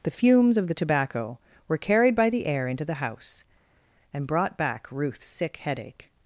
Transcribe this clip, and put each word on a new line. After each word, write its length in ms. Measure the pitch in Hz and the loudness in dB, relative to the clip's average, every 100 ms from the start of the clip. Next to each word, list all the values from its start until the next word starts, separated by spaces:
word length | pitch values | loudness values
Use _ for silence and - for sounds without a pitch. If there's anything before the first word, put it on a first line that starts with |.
The 80 | 165 | -6
fumes 460 | - 240 247 240 220 | 2 6 6 6 4
of 100 | 180 | 0
the 60 | |
tobacco 640 | 160 156 147 135 120 113 127 _ _ - | -2 0 0 0 -4 -6 -10 _ _ -4
were 100 | 156 | -4
carried 380 | - 214 247 | 2 4 4
by 160 | 226 226 | 4 2
the 160 | 233 - | 0 -2
air 200 | 139 127 | -2 -2
into 180 | 131 | -4
the 100 | 151 | -4
house, 480 | 143 131 110 - - _ _ _ _ _ _ _ | -4 -6 -8 -14 -14 _ _ _ _ _ _ _
and 140 | 143 139 | -8 -2
brought 320 | 160 196 - | 0 -2 -2
back 340 | 147 117 - | -4 -4 -10
Ruth's 340 | 135 147 - - | -6 -6 -6 -12
sick 320 | - 165 - | -6 -6 -6
headache. 520 | 156 131 110 - - _ | -6 -6 -10 -18 -20 _